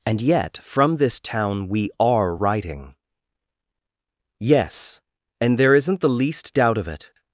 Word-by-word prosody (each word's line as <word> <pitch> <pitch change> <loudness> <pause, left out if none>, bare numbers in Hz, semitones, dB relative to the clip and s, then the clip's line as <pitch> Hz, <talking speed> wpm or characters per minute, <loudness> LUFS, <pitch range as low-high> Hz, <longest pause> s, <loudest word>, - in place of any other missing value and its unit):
And 110 0 -2
yet 165 +7 0
from 140 +4 +1
this 140 -6 +2
town 100 -4 -4
we 105 +1 -3
are 110 -7 +2
writing. 85 -9 -4 1.4
Yes; - - 0 0.4
and 120 +1 +2
there 135 +1 +6
isn't 180 +6 +2
the 155 - +2
least 130 +5 -1
doubt 115 -5 +2
of 100 -6 -5
it. 75 -1 -13
115 Hz, 140 wpm, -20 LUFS, 100-135 Hz, 1.4 s, there